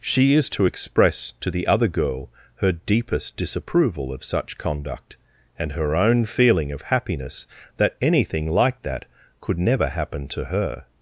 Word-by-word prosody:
She 135 +1 +4
is 150 0 +4
to 100 - +3
express 90 - +2
to 95 - -1
the 90 0 -3
other 115 +2 +4
girl 65 -6 -3 0.3
her 95 -1 +2
deepest 105 +8 -1
disapproval 90 - 0
of 65 - -9
such - - -3
conduct 75 -2 -6 0.4
and 75 -1 -4
her 75 -2 -1
own 115 +7 +4
feeling 110 - +3
of 70 +2 -8
happiness 95 - -2 0.3
that - - +2
anything 80 0 +1
like 125 +9 +2
that 65 -2 -6 0.3
could 85 - -3
never 120 +9 +2
happen 70 -1 -5
to - - -4
her. - - -3
90 Hz, 160 wpm, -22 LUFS, 75-120 Hz, 0.4 s, She